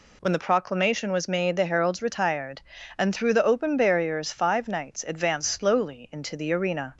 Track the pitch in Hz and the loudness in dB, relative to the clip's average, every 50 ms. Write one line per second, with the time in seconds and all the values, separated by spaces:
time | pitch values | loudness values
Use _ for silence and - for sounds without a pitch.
0 | _ - - - - 185 175 165 - - 180 185 - - 196 185 185 214 226 - | _ -20 -20 -4 0 0 0 0 2 2 2 2 2 0 0 2 2 2 2 0
1 | - 202 185 180 170 - 185 180 175 180 175 190 185 170 170 170 170 180 185 - | -2 -2 -2 -2 0 0 -2 0 0 0 2 2 0 2 2 2 2 2 0 -2
2 | 226 233 - - 196 170 156 143 135 135 139 - - - - - - - - - | -4 -6 -2 0 0 0 0 -2 -6 -10 -12 -16 -18 -20 -20 -20 -20 -14 -4 -2
3 | 196 196 190 - 233 233 220 226 - 214 240 247 320 311 302 262 233 202 180 175 | 0 0 0 2 2 4 4 4 4 4 2 2 2 0 2 2 4 4 4 2
4 | 165 160 156 156 156 - - - 175 175 196 240 233 226 196 165 143 135 _ - | 2 0 -2 -4 -4 -6 -4 0 0 2 2 0 -2 -4 -6 -6 -6 -8 _ -10
5 | - - 160 160 175 170 160 147 151 - - - 202 196 220 254 208 147 135 120 | -8 -8 -4 -2 0 0 0 0 -2 -4 -4 0 2 2 2 2 0 -2 -8 -14
6 | 123 _ - 151 143 - - 147 151 156 165 180 190 185 170 151 135 131 - | -16 _ -12 -10 -8 -8 -8 -6 -2 -2 0 0 0 -2 -2 -4 -6 -8 -10